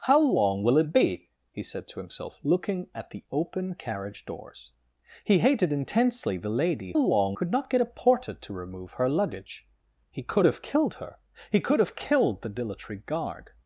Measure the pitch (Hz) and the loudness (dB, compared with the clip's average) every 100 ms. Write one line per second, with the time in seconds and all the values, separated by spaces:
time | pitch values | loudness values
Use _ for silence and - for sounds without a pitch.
0 | - 294 294 160 101 98 107 143 156 254 | 4 4 6 4 2 4 4 4 4 2
1 | 170 90 _ _ _ - - 95 - - | 2 0 _ _ _ -8 -6 -8 -8 -10
2 | 80 - - - 143 180 - 185 - 120 | -8 -8 -8 -6 0 0 0 -4 -6 -10
3 | - - _ 139 170 185 185 180 - 98 | -10 -12 _ -4 -2 -4 -6 -6 -6 -4
4 | 101 104 - 85 - - - _ _ _ | -6 -8 -10 -10 -10 -18 -20 _ _ _
5 | _ - - 190 226 269 165 143 135 220 | _ -12 2 4 4 2 0 0 0 2
6 | 247 240 - 92 104 113 175 - 92 302 | 0 0 -2 -2 -2 0 0 -2 -2 0
7 | 247 110 98 98 175 247 285 247 120 - | 2 2 2 0 0 -2 0 0 0 2
8 | 254 247 - - - 95 90 92 92 - | 4 4 -2 -10 -10 -8 -8 -10 -12 -2
9 | 127 156 135 98 - - _ _ _ _ | 0 2 -2 -4 -12 -18 _ _ _ _
10 | _ - - - 156 - - 294 285 - | _ -10 -2 4 4 2 -2 0 0 -2
11 | - - _ - - 208 - 269 202 - | -14 -14 _ -20 0 0 2 2 2 -2
12 | - 285 170 98 110 101 117 98 - 101 | 0 2 2 0 -6 -6 -6 -6 -10 -12
13 | - 156 131 78 - _ | -6 -4 -4 -8 -16 _